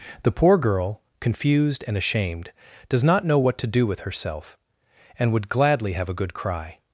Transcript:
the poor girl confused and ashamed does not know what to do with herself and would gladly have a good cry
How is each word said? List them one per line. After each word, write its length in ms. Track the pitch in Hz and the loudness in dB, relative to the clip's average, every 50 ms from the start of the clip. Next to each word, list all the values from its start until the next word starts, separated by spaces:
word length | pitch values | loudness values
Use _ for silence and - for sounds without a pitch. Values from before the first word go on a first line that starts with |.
| - - - - - | -18 -20 -18 -2 -2
the 80 | 123 | -2
poor 260 | - - 156 175 202 | 2 4 4 4 4
girl 440 | 180 127 113 98 92 90 98 107 _ _ _ _ _ | 4 2 0 0 0 -2 -4 -6 _ _ _ _ _
confused 640 | - 120 107 - - 143 147 147 147 147 139 - - | -2 -2 -2 0 0 2 2 2 2 0 -2 -4 -6
and 80 | - 107 | -4 -4
ashamed 560 | 98 - - - 110 98 87 85 85 85 - _ _ - - - - - | -2 -2 -2 0 -2 -2 -2 -4 -8 -12 -14 _ _ -20 -20 -20 -20 -6
does 160 | _ - 123 123 | _ 0 2 4
not 200 | 156 180 202 208 | 4 2 2 2
know 140 | 165 147 | 2 2
what 200 | 143 131 127 120 - | 2 2 2 0 0
to 80 | - | -4
do 180 | 113 104 123 123 | 0 2 2 2
with 160 | 104 92 - | 2 0 -4
herself 560 | - 95 - - - 85 78 76 - - - _ _ _ _ _ _ _ _ _ _ _ - | -6 -6 -4 -4 -4 -4 -6 -8 -12 -16 -20 _ _ _ _ _ _ _ _ _ _ _ -4
and 140 | - 123 117 | -2 0 2
would 160 | 110 113 101 | 2 0 -2
gladly 460 | - - 127 139 147 147 123 110 101 87 | -2 0 2 4 4 2 2 0 -4 -2
have 160 | 90 90 87 | -2 -4 -4
a 40 | 92 | -2
good 200 | 90 98 87 - | -4 -4 -6 -6
cry 460 | - - 101 87 82 78 80 - _ _ _ | -6 -6 -6 -6 -6 -8 -12 -16 _ _ _